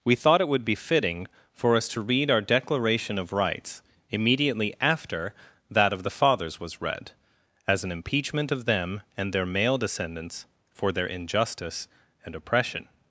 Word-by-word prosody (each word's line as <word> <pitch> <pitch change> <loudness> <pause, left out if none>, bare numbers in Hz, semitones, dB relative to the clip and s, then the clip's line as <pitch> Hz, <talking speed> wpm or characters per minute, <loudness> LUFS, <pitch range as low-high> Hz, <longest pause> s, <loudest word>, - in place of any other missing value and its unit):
We 120 0 +5
thought 155 +8 +6
it 185 - +1
would 135 -4 0
be 110 - +2
fitting 95 - 0 0.3
for 120 -1 +3
us 115 0 +2
to 115 - -4
read 130 +6 +2
our 110 - +5
Declaration 115 -2 +1
of 90 0 -7
Rights 100 -3 -2 0.3
immediately 115 0 +2
after 155 +3 0 0.4
that 105 -1 +5
of 95 -2 -6
the - - -2
Fathers 125 - +2
was - - -11
read, - - -5 0.6
as 95 0 +2
an 95 - -5
impeachment 140 - -2
of 130 -5 -2
them 100 -3 0
and 100 0 -4
their 95 -1 0
male 100 +9 +2
descendants 85 -7 -6 0.2
for - - -1
their 90 0 -2
injustice 90 -1 -3 0.4
and - - -12
oppression. - - -1
110 Hz, 165 wpm, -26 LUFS, 95-130 Hz, 0.6 s, thought